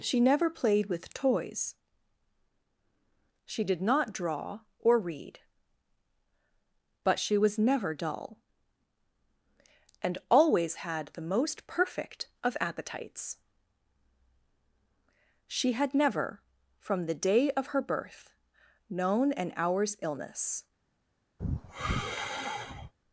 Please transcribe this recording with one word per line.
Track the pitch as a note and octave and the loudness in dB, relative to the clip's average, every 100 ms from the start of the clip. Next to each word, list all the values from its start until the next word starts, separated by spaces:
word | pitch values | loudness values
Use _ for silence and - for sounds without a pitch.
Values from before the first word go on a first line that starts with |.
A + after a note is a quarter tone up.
She | - A#3+ | 2 4
never | B3 C#4+ E4 | 6 6 2
played | - A3+ G#3 G#3 | 2 2 4 2
with | E3+ - | -4 -6
toys | - C4+ G3+ - - - - _ _ _ _ _ _ _ _ _ _ _ _ _ _ _ _ | 0 2 2 -2 -6 -8 -10 _ _ _ _ _ _ _ _ _ _ _ _ _ _ _ _
she | - - | -10 -4
did | F#3 E3+ | -2 0
not | G3 C#4+ C4+ | 2 2 0
draw | F#3+ E3+ D3+ F3+ A3 _ _ | -4 -4 -4 -6 -10 _ _
or | A3+ A#3+ | 2 2
read | F3 D3+ - - _ _ _ _ _ _ _ _ _ _ _ _ _ _ _ _ | 0 -8 -12 -18 _ _ _ _ _ _ _ _ _ _ _ _ _ _ _ _
but | G3 - | 0 0
she | - G#3 | 2 4
was | G#3 G#3 | 4 4
never | A3 C4+ F#3 | 2 2 -2
dull, | D3+ E3 - - - _ _ _ _ _ _ _ _ _ _ _ _ - _ _ _ | -2 -4 -4 -10 -14 _ _ _ _ _ _ _ _ _ _ _ _ -20 _ _ _
and | F#3 F3 _ | -4 -4 _
always | A#3+ E4 G3+ E3 | 6 8 4 2
had | - F3+ D#3+ D3 | -6 -4 -4 -6
the | - | -8
most | E3 G3 D#4 - | -2 0 0 -4
perfect | - - F4+ - - - - _ | -6 -2 0 -2 -10 -12 -14 _
of | B3 - | -4 -2
appetites. | F3 D#3+ - - - - - - _ _ _ _ _ _ _ _ _ _ _ _ _ _ _ _ _ _ _ _ _ | -4 -4 -10 -10 -10 -12 -12 -14 _ _ _ _ _ _ _ _ _ _ _ _ _ _ _ _ _ _ _ _ _
She | - B3+ | -2 0
had | A3+ C#4 | 0 0
never, | C#4 D4 E3+ B2 - _ _ _ _ | 2 2 2 -4 -6 _ _ _ _
from | - F#3 E3 | -2 -2 0
the | |
day | D#3 F#3+ G#3+ C#4+ | 0 4 4 4
of | - C4 | 0 -2
her | C#4 | -4
birth, | C4+ D#3+ - - - _ _ _ _ _ _ | -2 -4 -6 -18 -20 _ _ _ _ _ _
known | F3+ F#3 G#3+ C#4+ | -2 0 2 2
an | - F3+ | 0 -4
hour's | - E3+ F#3 G#3 - | -2 0 2 0 -2
illness. | D#3+ C#3+ - - - - _ _ _ _ _ _ _ _ - - - - - - - - - - - - - - - _ _ | -6 -4 -8 -8 -6 -8 _ _ _ _ _ _ _ _ -4 -4 -6 -8 -2 -2 -2 -6 -8 -6 -6 -8 -8 -12 -16 _ _